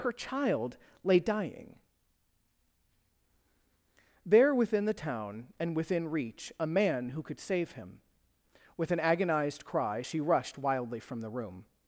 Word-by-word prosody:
Her 245 - 0
child 250 - -2 0.3
lay 185 -1 +7
dying. 210 +4 -4 2.5
There 255 +7 +8
within 215 -5 +2
the 215 - +2
town, 115 - -7
and 165 0 -2
within 165 +1 -1
reach, 140 -9 -5
a 160 - 0
man 160 -8 +2
who 155 +5 -7
could - - -10
save 180 -4 -2
him. 95 +2 -16 0.8
With 165 +1 -2
an 175 - +2
agonized 160 -3 +2
cry 130 -9 -2
she 155 +5 -4
rushed 155 0 +1
wildly 130 -4 -2
from 115 +1 -9
the 110 - -8
room. 105 -6 -9
160 Hz, 135 wpm, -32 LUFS, 125-190 Hz, 2.5 s, There